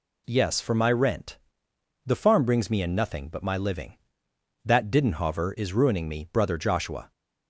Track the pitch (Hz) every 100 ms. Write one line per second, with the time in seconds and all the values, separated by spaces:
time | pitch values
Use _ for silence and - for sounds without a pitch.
0 | _ _ - 120 92 - - 113 117 120
1 | 131 85 - - _ _ _ _ _ _
2 | 127 135 214 214 120 120 107 107 87 90
3 | 110 76 71 82 98 95 98 85 62 -
4 | _ _ _ _ _ _ 113 123 107 135
5 | 135 80 82 78 90 98 98 101 139 95
6 | 80 78 82 113 101 82 107 90 - 69
7 | - _ _ _